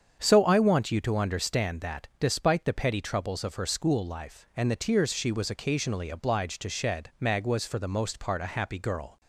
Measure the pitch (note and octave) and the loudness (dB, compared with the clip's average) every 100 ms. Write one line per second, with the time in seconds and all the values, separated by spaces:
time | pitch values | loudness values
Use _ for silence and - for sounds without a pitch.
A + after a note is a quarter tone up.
0 | _ _ - G#3+ F#3 G3 G#3+ D#3+ - A2 | _ _ 6 8 8 6 6 4 2 -2
1 | A#2+ G#2+ G2+ F#2+ - B2+ G2 E2 E2+ D2+ | 0 0 0 0 -2 -2 -2 -4 -6 -8
2 | - _ C#3 - D#3+ E3+ - - C3 G#2+ | -12 _ -2 2 2 2 0 -2 -2 -2
3 | - G2+ F#2 F#2 G2 - F#2 - D#3+ C3 | -2 -4 -4 -6 -6 -4 -4 -2 0 0
4 | F2+ E2 D2+ - - - A#2+ A2+ - A3 | -2 -8 -10 -16 -14 -2 0 0 2 2
5 | D#3 - B2 A2 G2+ - - C#3+ C3 F#2+ | 2 0 -2 -2 -4 -4 -2 -2 -2 -4
6 | E2+ E2 B2+ A2 F2+ - G2 - B2 E2 | -4 -4 0 0 0 -6 -8 -4 -2 -2
7 | - _ A#2+ G2+ A2 A#2 - A2 F#2+ G2+ | -8 _ 0 0 0 -2 -2 -4 -2 -2
8 | A2+ - - F2+ F2+ B2 G2+ F#2 A2 F2 | -2 -4 -4 -4 -4 -4 -6 -4 -4 -4
9 | C#2 _ | -8 _